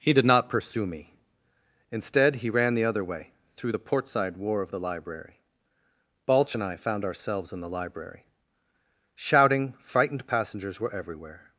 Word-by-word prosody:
He 155 - +5
did 135 -3 +6
not 125 -1 +7
pursue 110 -4 -2
me. 80 -4 -11 0.8
Instead 135 +5 +3
he 120 -1 -4
ran 120 +1 +3
the 115 -1 +2
other 110 -3 0
way, 90 -1 -9 0.2
through - - -4
the - - -1
portside 95 -2 -2
war 105 +1 -2
of 95 - -7
the - - -6
library. 85 -3 -8 0.9
Balch 135 -1 +4
and 115 - -3
I 95 -3 -4
found 105 +3 -3
ourselves 95 0 -5
in 90 - -8
the 85 - -9
library. 90 0 -9 0.9
Shouting, 135 -2 +5
frightened 135 +1 0
passengers 105 -4 -3
were - - -3
everywhere. 80 -1 -11
105 Hz, 160 wpm, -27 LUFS, 90-125 Hz, 0.9 s, not